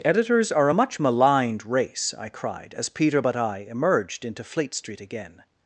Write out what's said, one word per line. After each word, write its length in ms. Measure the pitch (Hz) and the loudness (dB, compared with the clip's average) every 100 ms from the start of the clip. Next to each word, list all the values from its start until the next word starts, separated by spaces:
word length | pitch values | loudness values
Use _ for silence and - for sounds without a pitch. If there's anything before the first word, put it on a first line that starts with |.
Editors 480 | 151 185 233 233 214 | 2 2 2 2 2
are 160 | 151 143 | 4 4
a 60 | |
much 300 | 175 269 - | 4 0 2
maligned 640 | 143 120 131 139 120 110 104 | 2 6 6 6 2 -4 -2
race," 480 | 127 117 - - - | 0 0 -4 -8 -8
I 120 | 110 | -14
cried, 460 | - 113 95 - - | -8 -8 -8 -12 -8
as 100 | 117 | -8
Peter 320 | - 156 143 | 0 2 2
but 160 | 127 | 0
I 320 | 120 113 98 104 | 0 -2 -4 -10
emerged 560 | 117 170 147 92 - | -2 2 2 0 -10
into 200 | 120 107 | -10 -10
Fleet 300 | 113 160 139 | -6 -4 -4
Street 260 | - - 101 | -6 -10 -14
again. 420 | 98 113 87 87 _ _ | -12 -12 -12 -20 _ _